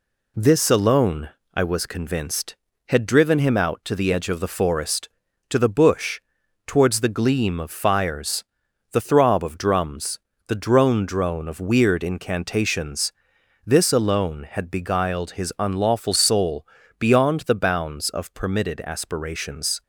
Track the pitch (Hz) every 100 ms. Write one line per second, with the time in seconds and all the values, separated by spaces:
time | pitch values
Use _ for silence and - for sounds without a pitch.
0 | _ _ _ 113 113 160 - 113 101 139
1 | 110 76 78 _ _ - 90 87 - 87
2 | 80 85 73 - - - _ _ - 127
3 | 104 127 156 156 139 110 85 78 - 98
4 | 95 90 92 85 90 - 92 80 73 -
5 | - _ _ _ _ 127 117 101 156 87
6 | - - _ _ _ _ - 143 127 113
7 | 117 107 117 139 104 85 80 - 107 98
8 | 92 73 76 - _ _ _ _ _ 117
9 | - 143 131 95 82 82 101 95 80 71
10 | - - _ _ - 113 107 127 135 113
11 | 92 92 90 82 80 82 92 120 113 87
12 | 82 90 - 90 87 107 107 - 76 71
13 | - _ _ _ _ _ - 147 180 131
14 | 104 101 92 76 71 - 87 95 87 92
15 | 92 90 87 - 90 - 101 95 107 113
16 | - 92 - 107 87 73 _ _ _ _
17 | 113 123 139 156 - 107 92 90 78 76
18 | - - - - 98 98 90 76 - 85
19 | - 82 80 82 - 71 78 -